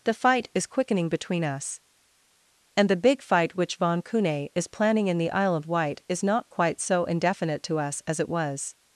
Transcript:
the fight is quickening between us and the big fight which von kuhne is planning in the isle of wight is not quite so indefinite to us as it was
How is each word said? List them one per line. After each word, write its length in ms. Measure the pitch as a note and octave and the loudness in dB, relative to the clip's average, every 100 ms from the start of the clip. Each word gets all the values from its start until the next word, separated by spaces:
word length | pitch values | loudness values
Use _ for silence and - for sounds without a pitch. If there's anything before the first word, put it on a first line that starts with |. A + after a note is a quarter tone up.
the 100 | - | -2
fight 360 | A3 B3+ B3+ - | 2 4 2 0
is 100 | F#3+ | -4
quickening 440 | - - C4 G3 E3 | -2 -2 0 0 0
between 340 | E3 - F3+ | -2 -2 -2
us 360 | D#3 C#3 - - _ _ _ _ _ _ _ _ _ | -2 -4 -8 -12 _ _ _ _ _ _ _ _ _
and 140 | - G3+ | 0 2
the 60 | |
big 260 | F#3 A#3+ C#4 | 4 4 2
fight 340 | - F3+ E3+ | 2 2 2
which 200 | - F3 | -2 -4
von 260 | - F3 E3+ | 0 0 0
kuhne 480 | - A3+ F#3 D3 C#3+ | -2 0 0 -2 -4
is 120 | F3+ - | -6 -6
planning 400 | - G#3+ A3 G3 | 0 2 2 2
in 100 | E3+ | 0
the 120 | E3 | 0
isle 260 | F#3+ G3 | 0 0
of 120 | E3 D#3 | 0 -2
wight 340 | E3+ D3+ C3 - | -2 -2 -6 -6
is 140 | F3+ | -2
not 260 | G3 A3+ - | 0 0 -2
quite 320 | - E3+ - | -2 -2 -2
so 240 | - F3+ | 0 0
indefinite 560 | E3+ E3+ E3+ G3 E3 D3 | 2 0 0 0 -2 -4
to 140 | - D#3 | -2 -2
us 240 | C#3+ - - | -2 -6 -6
as 120 | D#3+ | -4
it 100 | D#3 | -2
was 460 | E3+ D3+ C#3 - - _ | -2 -4 -6 -10 -14 _